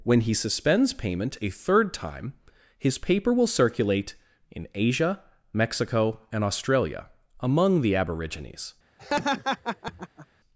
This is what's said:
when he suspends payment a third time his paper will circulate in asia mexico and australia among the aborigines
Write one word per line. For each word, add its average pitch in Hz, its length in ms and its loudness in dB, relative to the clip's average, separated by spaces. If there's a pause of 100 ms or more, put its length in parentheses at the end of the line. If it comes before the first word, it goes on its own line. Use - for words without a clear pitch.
when 120 180 4
he 110 120 0
suspends 165 600 2
payment 90 480 -4
a 104 80 -2
third 196 440 0
time 76 400 -10 (440)
his 131 200 0
paper 202 360 0
will 240 140 4
circulate 104 680 2 (340)
in - 240 -10
asia 127 480 0 (320)
mexico 110 680 0 (100)
and 107 120 -2
australia 101 680 -2 (300)
among 165 420 2
the 104 140 2
aborigines 82 800 -4 (1800)